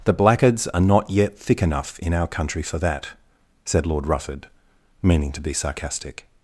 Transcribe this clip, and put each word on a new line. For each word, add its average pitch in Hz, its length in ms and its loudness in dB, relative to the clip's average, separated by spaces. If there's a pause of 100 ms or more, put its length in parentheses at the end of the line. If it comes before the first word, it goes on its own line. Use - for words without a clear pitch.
"The 104 80 4
blackguards 113 540 4
are 90 140 0
not 101 280 4
yet 101 280 0
thick - 240 0
enough 76 380 -2
in 85 140 -2
our 85 140 0
country 80 360 -6
for 85 160 -8
that," 78 300 -4 (580)
said 78 200 0
Lord 76 200 -2
Rufford, 71 420 -4 (540)
meaning 78 300 2
to 73 80 -12
be 76 120 -6
sarcastic. - 720 -8 (180)